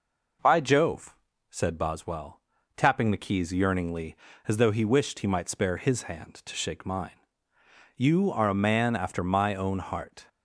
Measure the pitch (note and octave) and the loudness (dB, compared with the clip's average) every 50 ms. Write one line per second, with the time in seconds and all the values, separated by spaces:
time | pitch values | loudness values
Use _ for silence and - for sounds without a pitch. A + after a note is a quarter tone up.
0 | _ _ _ _ _ _ _ _ - C3 D#3+ E3+ C#3 A#2 C#3 C#3+ E3 C#3 D2+ - | _ _ _ _ _ _ _ _ 2 4 4 4 4 4 4 4 4 2 -2 -6
1 | - - - _ _ _ _ _ _ _ - - G#2+ F2 D#2+ D#2+ - D#2+ D#2+ D#2+ | -12 -20 -20 _ _ _ _ _ _ _ -6 -2 -2 -2 -2 -2 -4 -4 -4 -6
2 | - - E2+ D#2 D2 D2 - _ _ _ _ _ _ _ _ - - C#3 C3 - | -8 -8 -8 -8 -10 -14 -18 _ _ _ _ _ _ _ _ 2 2 4 4 4
3 | A#2+ A2 G2+ F#2 - - G#2+ F#2 F2 D#2+ F#2 F#2 F#2+ F#2+ F#2 F#2 F2 E2+ E2+ E2 | 0 0 0 -2 -2 -2 -2 -2 -2 -2 0 2 2 2 2 0 -2 -4 -6 -6
4 | D#2+ D#2+ - _ - - - - _ - G#2+ G#2+ A#2+ A2 G#2 A2+ A2 G#2 B2+ D3 | -8 -10 -14 _ -20 -20 -20 -12 _ -4 2 2 2 2 4 0 0 2 2 2
5 | C3 - - - - G2+ F#2+ F2+ E2+ - - - G#2+ F#2 F2+ E2+ - C#3 B2+ A2+ | 2 -2 -8 -4 -2 0 0 -2 -2 -6 -4 -2 -2 -2 -2 -2 -2 -2 -2 -2
6 | - - E2+ D#2 - - - - _ - - - - - D#2 - - F#2 F#2 F#2 | -6 -10 -12 -12 -14 -18 -20 -20 _ -12 -8 -6 -6 -6 -8 -8 -8 -6 -6 -6
7 | F2 - - _ _ _ _ _ _ _ _ _ _ _ - - - _ _ - | -6 -8 -12 _ _ _ _ _ _ _ _ _ _ _ -20 -20 -20 _ _ 0
8 | B2 C#3+ D#3+ F3+ G3+ F#3+ - A2 A2 G#2 G2 G2+ G2+ G#2+ A2 A2+ A#2 A#2+ A#2 F#2+ | 2 2 4 2 2 0 0 2 2 2 4 2 2 2 2 2 2 0 0 -2
9 | F2+ F#2+ - - F2 F2+ F#2+ G2 G2+ G#2 G2+ F#2+ F#2+ F#2+ F#2+ F#2+ - - - E2+ | -4 -4 -4 -4 -2 2 2 2 2 2 0 -2 -2 -2 -4 -4 -6 -6 -8 -8
10 | C#2 - _ - - _ _ _ | -8 -10 _ -20 -20 _ _ _